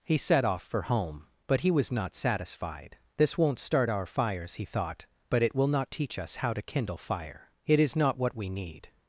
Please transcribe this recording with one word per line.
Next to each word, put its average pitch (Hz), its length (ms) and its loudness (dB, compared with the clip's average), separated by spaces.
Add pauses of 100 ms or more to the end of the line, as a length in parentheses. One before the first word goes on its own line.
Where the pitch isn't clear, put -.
He 160 140 2
set 143 280 4
off 98 180 0
for 101 200 -4
home, 82 440 -2 (200)
but 131 140 2
he 180 100 2
was 151 200 2
not 104 240 -2
satisfied." 87 840 -4 (200)
This 151 200 4
won't 151 220 2
start 127 300 2
our 101 180 -2
fires," 95 480 -2
he 107 100 -6
thought," 87 420 -6 (240)
but 120 120 4
it 117 120 2
will 135 140 2
not 143 220 0
teach - 280 -4
us - 180 -6
how 120 180 -2
to 107 80 -4
kindle 95 340 -2
fire. - 540 -6 (160)
It 151 140 6
is 151 160 2
not 147 220 2
what 123 180 0
we 104 120 -4
need." 92 420 -8 (200)